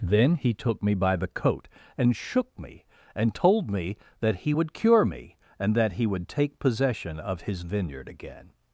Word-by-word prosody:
Then 105 - +5
he 125 -8 0
took 115 +1 -2
me 105 0 +2
by 95 0 +2
the 95 +1 -3
coat - - -1 0.3
and 120 -1 +3
shook 255 - -3
me, - - -15 0.3
and 110 0 0
told 195 - +4
me 100 0 -3 0.2
that 110 -4 +1
he 150 +10 -1
would 155 +1 0
cure 230 -1 +6
me, - - -7 0.2
and 100 +3 +1
that 110 -3 +2
he 115 - -1
would 95 -5 -2
take 145 -1 -2
possession 120 - 0
of 85 +2 -6
his 95 -4 -5
vineyard 85 -7 -5
again. - - -15
110 Hz, 190 wpm, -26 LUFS, 95-135 Hz, 0.3 s, cure